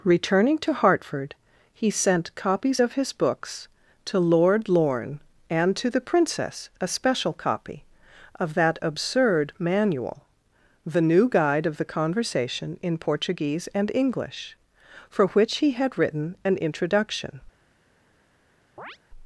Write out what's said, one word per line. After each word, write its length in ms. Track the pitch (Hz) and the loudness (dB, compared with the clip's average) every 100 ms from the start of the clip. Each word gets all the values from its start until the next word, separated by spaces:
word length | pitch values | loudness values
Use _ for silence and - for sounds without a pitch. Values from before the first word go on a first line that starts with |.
Returning 540 | 190 175 - 190 240 311 | 4 2 4 4 4 2
to 140 | - | 0
Hartford, 640 | 269 208 170 - 143 139 - _ _ _ | 4 4 4 -2 -10 -10 -14 _ _ _
he 160 | _ 220 | _ -2
sent 420 | - 202 180 170 | 0 2 2 0
copies 480 | - 202 196 269 262 | -6 -2 0 0 0
of 140 | 240 | 0
his 180 | - 262 | 0 -6
books 560 | - 147 120 - - - _ _ _ | 0 0 0 -10 -16 -18 _ _ _
to 120 | - 196 | -4 0
Lord 520 | 170 165 175 214 214 | 4 4 4 2 2
Lorne, 500 | 175 156 123 110 147 _ _ _ | 2 2 0 -6 -12 _ _ _
and 260 | 165 175 | 0 0
to 140 | 196 247 | 0 -2
the 100 | 247 | -2
Princess 720 | 254 349 320 - 120 - - _ | 0 0 0 -2 -6 -8 -18 _
a 80 | 180 | -6
special 460 | - 262 262 175 | -2 -2 0 -4
copy 500 | - 143 110 - - - _ _ - - - | -2 -2 -2 -6 -16 -18 _ _ -20 -20 -8
of 140 | 175 | -4
that 260 | 156 165 160 | 2 2 2
absurd 680 | 165 151 - 254 254 165 147 - | -6 -4 -2 2 2 2 -2 -4
manual, 640 | 170 196 214 139 110 - _ _ _ _ _ _ | -2 0 0 -2 -6 -10 _ _ _ _ _ _
The 160 | 170 170 | -2 2
New 260 | 160 170 156 | 4 4 4
Guide 380 | 190 151 147 | 2 2 0
of 100 | 160 | -2
the 100 | 151 | -4
Conversation 920 | 156 - 156 196 226 147 120 - 156 170 | -6 -2 -2 -2 -2 -2 -4 -6 -8 -6
in 160 | 180 160 | -4 -4
Portuguese 680 | - 151 - 180 147 156 - | -2 -4 -4 -4 -2 -4 -4
and 180 | 202 208 | -4 -2
English, 640 | 254 269 175 - - - - _ _ _ - - | 0 0 -2 -8 -10 -16 -20 _ _ _ -20 -8
for 180 | - 196 | 0 4
which 300 | 208 226 - | 4 2 2
he 140 | 302 | 0
had 260 | 240 269 180 | 2 -2 2
written 400 | 160 151 156 190 | 0 0 -6 -4
an 100 | 196 190 | -2 0
introduction. 840 | 160 - 175 202 214 - - 135 - _ _ _ _ _ _ _ _ _ _ _ _ - - - _ - | 0 -2 0 0 0 -8 -10 -14 -20 _ _ _ _ _ _ _ _ _ _ _ _ -20 -20 -20 _ -20